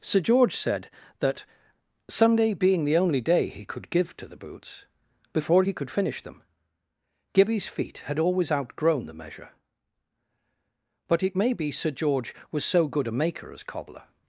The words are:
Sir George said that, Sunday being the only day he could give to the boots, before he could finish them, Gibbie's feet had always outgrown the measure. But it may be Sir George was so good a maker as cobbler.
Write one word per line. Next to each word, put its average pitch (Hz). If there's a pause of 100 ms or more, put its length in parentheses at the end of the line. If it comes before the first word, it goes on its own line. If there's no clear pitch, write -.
Sir -
George 226
said 98 (300)
that, 135 (640)
Sunday 226
being 185
the 147
only 170
day 151
he -
could -
give -
to 90
the -
boots, - (460)
before 165
he 190
could 135
finish 185
them, - (880)
Gibbie's 202
feet -
had 143
always 175
outgrown 143
the -
measure. 78 (1600)
But 165
it 190
may 220
be 151
Sir 156
George 139 (180)
was 151
so 170
good 135
a 113
maker 135
as 73
cobbler. 76 (260)